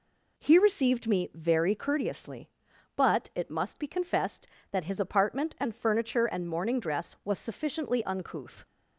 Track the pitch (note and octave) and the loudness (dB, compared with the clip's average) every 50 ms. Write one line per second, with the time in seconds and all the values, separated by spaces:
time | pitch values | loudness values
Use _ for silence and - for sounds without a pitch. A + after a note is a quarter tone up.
0 | _ _ _ _ _ _ _ _ - - D#4 F4+ G4+ G#4 - - C4+ B3 B3 A#3 | _ _ _ _ _ _ _ _ 4 6 8 8 8 6 4 4 4 2 2 2
1 | - A3 G#3+ F#3 F3+ - - E3 D#3 E3+ E3 D#3+ E3 F3+ G#3+ - - C#4+ C#4+ D4+ | 0 0 0 0 0 -4 -8 -4 2 2 4 4 4 2 0 0 -2 -2 -2 0
2 | A#3 D#3+ C3+ - - - C#3 A#2 - _ _ _ _ _ _ _ _ _ _ - | -2 -2 -4 -4 -6 -6 -8 -12 -14 _ _ _ _ _ _ _ _ _ _ 2
3 | C#4 A3 F#3 A#3 _ - _ - E3+ - D#3 D#3+ F3+ - - _ D4+ C#4+ - F4+ | 2 4 2 0 _ -4 _ -4 -4 -2 -2 -2 -2 -2 -4 _ -8 -4 -4 -4
4 | F4+ - - D#3+ D#3 G3+ - - - - - - _ _ - F#3 D#3+ E3 G3 F#3 | -2 0 0 0 0 0 -4 -8 -10 -18 -20 -20 _ _ -4 -4 -2 -2 -2 -2
5 | F#3+ - - G3+ G3 G#3 - C4 D4+ D#4+ - _ - A#3+ G#3 - - A3+ G#3 A3+ | -2 0 2 2 2 2 0 -4 -4 -4 -4 _ -6 -6 -6 -2 -2 0 0 0
6 | A3 - - B3 A#3 - - F3+ F3 F3 D#3+ E3 F#3 A3+ C4 B3+ - E3 D3 D3 | -2 -2 -2 0 0 0 -2 -4 -4 -4 -4 -2 -2 -2 -2 -2 -2 -2 -4 -2
7 | F3 - - _ _ G3+ G3 - - - A3+ - - D4 - D#4+ D4+ - B3 B3 | -4 -6 -10 _ _ -2 -2 0 0 -2 -4 -4 -4 -4 -4 -4 -2 0 -2 0
8 | - - F#3+ F#3+ F3 - - D#3 - - - - - _ _ _ _ _ _ | 0 -2 -4 -4 -6 -6 -10 -10 -10 -10 -16 -20 -20 _ _ _ _ _ _